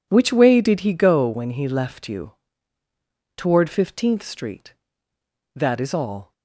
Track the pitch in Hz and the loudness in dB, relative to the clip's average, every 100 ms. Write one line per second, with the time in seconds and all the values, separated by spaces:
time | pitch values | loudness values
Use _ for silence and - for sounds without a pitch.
0 | _ 214 254 240 247 247 220 208 208 170 | _ 2 2 4 6 6 2 0 -2 2
1 | 190 156 120 113 120 123 139 131 127 - | 2 4 0 -2 -6 -6 -4 -4 -6 -10
2 | - 98 78 _ _ _ _ _ _ _ | -12 -10 -10 _ _ _ _ _ _ _
3 | _ _ _ - 180 170 170 - 185 - | _ _ _ -8 2 2 2 -2 -4 -2
4 | 233 220 - - 117 92 - _ _ _ | -2 -2 -6 -10 -10 -10 -18 _ _ _
5 | _ _ _ _ _ - 139 120 131 170 | _ _ _ _ _ -4 -4 -2 -4 -4
6 | 120 101 95 _ | -6 -8 -14 _